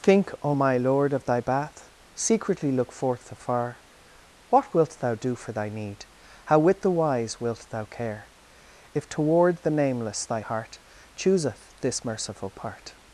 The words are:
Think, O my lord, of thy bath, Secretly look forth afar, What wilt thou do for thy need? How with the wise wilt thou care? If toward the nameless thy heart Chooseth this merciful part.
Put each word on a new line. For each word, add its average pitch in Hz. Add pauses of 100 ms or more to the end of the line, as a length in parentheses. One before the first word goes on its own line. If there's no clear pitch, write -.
Think, 196
O 147
my 135
lord, 135
of 135
thy 123
bath, 135 (240)
Secretly 202
look 127
forth 127
afar, 123 (680)
What 262
wilt 160
thou 120
do 123
for 120
thy 107
need? 104 (400)
How 156
with 180
the 196
wise 143
wilt 117
thou 110
care? 107 (640)
If -
toward 170
the 156
nameless 127
thy 113
heart 110 (340)
Chooseth 170 (100)
this -
merciful 107
part. - (160)